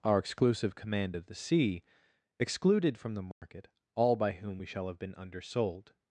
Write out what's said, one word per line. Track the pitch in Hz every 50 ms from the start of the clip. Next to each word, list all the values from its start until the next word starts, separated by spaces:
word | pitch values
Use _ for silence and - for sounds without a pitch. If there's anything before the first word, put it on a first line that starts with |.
| -
Our | 110 104
exclusive | 95 - - - - 127 123 117 - - 101 -
command | - - 110 107 101 98 92 90
of | 87 85
the | - 85
sea | - - - 165 170 139 104 90 87 _ _ _ _ _ _ _ _ _ _ _
excluded | _ 123 - - - - 185 208 214 175 160 117
from | - - 117 107
the | 101
market | 92 92 - _ - - - 95 - _ _ _ _ _ _
all | 113 117 123 120
by | 107 110 101
whom | 95 92 107 104 95 92
we | 92
shall | - - 101 92 92
have | 90 -
been | 98 95 92
undersold. | - 95 92 90 90 - - - 123 113 95 85 92 98 - _ _ _ _